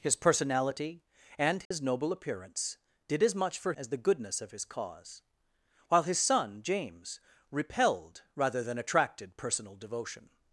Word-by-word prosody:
His 150 - +5
personality, 150 0 +2 0.3
and 160 +6 +3
his 190 -4 -5
noble 135 +2 0
appearance, 95 - -4 0.3
did 150 - -1
as 225 -1 +6
much 185 -2 -1
for 185 - -1
as 135 -4 -10
the 140 - -2
goodness 195 +11 +1
of - - -10
his - - -6
cause; - - -10 0.7
while 170 0 +8
his 180 +1 0
son, 105 - +3
James, 90 - -4 0.3
repelled 80 +2 +1
rather 130 -4 +1
than 120 0 -4
attracted 95 -5 +1
personal 110 -5 -2
devotion. 115 +3 -8
135 Hz, 150 wpm, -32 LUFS, 115-170 Hz, 0.7 s, while